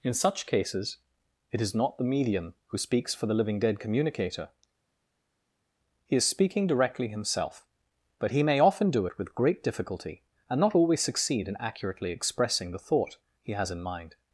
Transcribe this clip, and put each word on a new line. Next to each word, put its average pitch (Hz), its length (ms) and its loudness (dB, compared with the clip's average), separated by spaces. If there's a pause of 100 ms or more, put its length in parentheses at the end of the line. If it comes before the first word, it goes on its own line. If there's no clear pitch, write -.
In 123 120 0
such - 320 0
cases 98 500 -2 (540)
it 113 100 -2
is 101 140 -2
not 117 240 0
the 135 40 0
medium 117 520 0 (120)
who 107 120 -4
speaks - 340 0
for - 140 -4
the 107 80 2
living 107 240 0
dead 107 200 2
communicator. 107 720 -2 (1600)
He 135 120 2
is 123 80 2
speaking 196 420 2
directly 127 400 2
himself, 107 580 -6 (540)
but 104 120 0
he 143 120 2
may 147 160 2
often 190 320 4
do 113 140 2
it - 140 -6
with 95 160 -6
great 139 280 2
difficulty 95 600 -6 (260)
and 127 100 -2
not 208 160 2
always 165 280 4
succeed 123 440 -2
in 98 120 -6
accurately 98 520 -6
expressing - 600 -2
the 95 80 -8
thought - 380 0 (260)
he 110 100 -6
has 98 180 -2
in 87 120 -6
mind. 87 320 -8 (180)